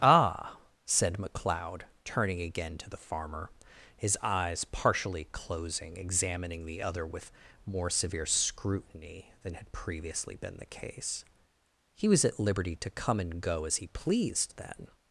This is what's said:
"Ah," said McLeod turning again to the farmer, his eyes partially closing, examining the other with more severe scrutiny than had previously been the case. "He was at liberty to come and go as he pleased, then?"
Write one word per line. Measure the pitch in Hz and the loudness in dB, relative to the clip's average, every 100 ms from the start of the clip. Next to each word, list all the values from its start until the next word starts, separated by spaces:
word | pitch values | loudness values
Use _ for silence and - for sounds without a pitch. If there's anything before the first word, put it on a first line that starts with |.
"Ah," | 131 165 107 - - - - _ | 10 10 8 0 -8 -14 -20 _
said | - - 92 95 | 0 2 4 0
McLeod | 98 - 95 82 85 90 - _ | -6 -2 0 0 -4 -10 -14 _
turning | - - 101 90 | -4 0 0 0
again | 85 87 82 82 | -4 -4 -6 -8
to | - | -10
the | - | -12
farmer, | - 80 78 78 80 - - - - - | -6 -6 -6 -8 -10 -14 -20 -20 -20 -4
his | 107 - | 0 0
eyes | 110 95 87 85 | 2 2 2 -2
partially | - - 123 - 101 87 | -6 2 4 4 -2 -6
closing, | 76 - - 85 82 - 82 87 | -8 -12 -6 -4 -4 -6 -8 -8
examining | 92 87 92 87 87 82 | 0 0 2 -2 -4 -6
the | 82 82 | -8 -6
other | 90 87 | -4 -4
with | 80 - - - - - | -6 -8 -12 -20 -20 -14
more | - 95 87 | -6 -2 0
severe | - 85 80 | 0 -2 -2
scrutiny | 78 - - - 101 98 - 87 80 82 - - | 0 2 2 0 0 0 -2 -16 -14 -14 -16 -12
than | 98 | -10
had | 87 - | -10 -10
previously | - - 82 80 - - | -8 -6 -6 -6 -6 -8
been | 50 - - | -8 -10 -10
the | |
case. | - - - - - - - _ _ _ _ _ _ | -14 -10 -10 -8 -8 -8 -12 _ _ _ _ _ _
"He | - 214 | 0 6
was | 190 | 8
at | - - | 8 4
liberty | 104 98 90 82 | 2 2 0 -4
to | - | -6
come | - - 107 | -2 0 2
and | 87 85 | 0 -2
go | 90 82 | 0 0
as | 78 - | 0 -2
he | - | -4
pleased, | - 160 226 156 - - - | -4 0 2 2 0 -4 -6
then?" | - - - _ _ | -12 -12 -16 _ _